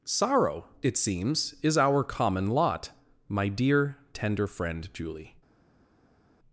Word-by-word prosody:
Sorrow, -, -, +2 dB
it -, -, +1 dB
seems, 145 Hz, -, 0 dB
is 155 Hz, +1 st, +3 dB
our 140 Hz, -1 st, +5 dB
common 95 Hz, -4 st, -1 dB
lot, -, -, +1 dB, 0.4 s
my 100 Hz, 0 st, -1 dB
dear, 140 Hz, +6 st, +2 dB, 0.2 s
tender 105 Hz, -2 st, -1 dB
friend 90 Hz, -2 st, -6 dB
Julie. 80 Hz, -1 st, -11 dB
105 Hz, 110 wpm, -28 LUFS, 95-140 Hz, 0.4 s, our